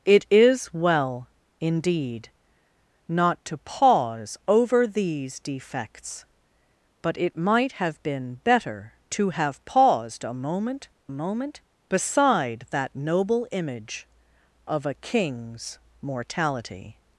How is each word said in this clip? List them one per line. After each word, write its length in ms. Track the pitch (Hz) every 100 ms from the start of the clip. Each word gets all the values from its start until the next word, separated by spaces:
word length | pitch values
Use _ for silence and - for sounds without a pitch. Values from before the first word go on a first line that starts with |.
It 200 | - 202 -
is 420 | 208 240 262 -
well, 560 | 165 175 160 131 123 123 _ _ _
indeed, 720 | 160 165 175 170 131 117 - _ _ _ _ _ _ _ -
not 380 | 170 175 -
to 140 | - 151
pause 800 | - - 269 196 120 113 107 - -
over 400 | 214 240 247 240
these 520 | 208 185 151 135 -
defects; 840 | - 135 - 135 110 - - - _ _ _ _ _ _ _ _
but 160 | 165 165
it 180 | 175 -
might 380 | 180 226 262
have 280 | - 170 151
been 340 | 156 135 127 123
better 580 | 233 240 147 104 110 _ _
to 220 | - 202
have 340 | 170 147 - -
paused 580 | 262 262 131 117 -
a 80 | 117
moment 560 | 127 139 180 226 269 - _ -
moment 520 | 139 170 226 285 - _ _ _
beside 760 | 185 - - 277 202 127 117 -
that 240 | 147 131
noble 540 | 135 143 175 196 233 240
image 580 | 190 160 120 107 - - _ _ _ _ _ -
of 180 | 151 143
a 80 |
king's 880 | 131 - 240 165 120 113 113 - - _ _
mortality. 1000 | 139 127 117 - 156 131 - 95 98 - _